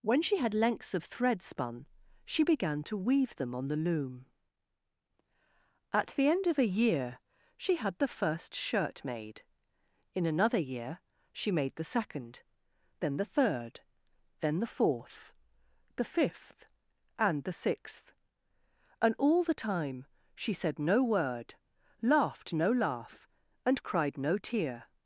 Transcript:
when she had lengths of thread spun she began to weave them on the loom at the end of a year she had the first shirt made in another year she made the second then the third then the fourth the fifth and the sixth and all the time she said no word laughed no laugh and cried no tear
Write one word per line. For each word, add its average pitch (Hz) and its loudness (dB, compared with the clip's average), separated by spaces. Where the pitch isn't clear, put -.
when 247 4
she 392 2
had 233 0
lengths 220 0
of 170 -2
thread 240 -2
spun 123 -6
she - 0
began 180 2
to 214 -6
weave 254 2
them 123 -4
on 131 -4
the 151 0
loom 147 -2
at - 0
the 269 4
end 359 2
of 339 0
a 226 2
year 165 0
she - 0
had 214 -4
the 277 2
first - -4
shirt - -2
made 113 -8
in 180 0
another 185 2
year 131 -4
she - -2
made 147 0
the - -6
second 131 -4
then 143 -2
the 190 -2
third 139 0
then 151 0
the 220 -4
fourth - -2
the - -2
fifth - -2
and 165 2
the 185 -4
sixth - -4
and 226 4
all 320 4
the - 0
time 147 -2
she - -4
said 147 -2
no 185 4
word 143 -2
laughed 240 0
no 165 4
laugh 156 -2
and 262 2
cried 151 0
no 156 0
tear 135 -4